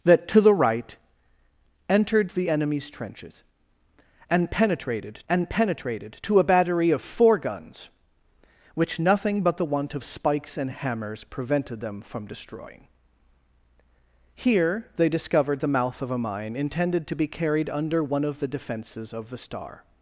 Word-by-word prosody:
That 175 0 +7
to 215 - +8
the 215 0 +9
right 115 - +1 0.9
entered 210 0 +3
the 180 -1 -2
enemy's 150 -2 -1
trenches - - -13 0.9
and 175 0 +2
penetrated 125 - -1
and 175 0 +1
penetrated 125 - -2
to 200 -2 +5
a - - +5
battery 175 -2 +4
of 155 - +2
four 225 -2 +5
guns, - - -9 0.8
which 165 +2 -1
nothing 200 +4 +2
but 175 -1 +2
the 175 - 0
want 145 0 -3
of 140 -4 -6
spikes 150 +2 -2
and 135 -2 -3
hammers 110 -5 -6
prevented 130 -3 -3
them 105 -3 -8
from 110 -2 -10
destroying. 105 - -13 1.5
Here 205 -2 +1
they 165 -1 +3
discovered 150 -3 +1
the 150 - -1
mouth 125 -1 0
of 130 - -5
a 125 - -2
mine 110 0 -5
intended 165 +4 -1
to 165 - -5
be 155 -2 0
carried 155 -1 -1
under 160 +2 -1
one 145 0 -1
of 145 -1 -4
the 140 - -2
defenses 115 -4 -8
of 115 0 -9
the 125 - -10
Star. - - -10
150 Hz, 155 wpm, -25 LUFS, 125-175 Hz, 1.5 s, the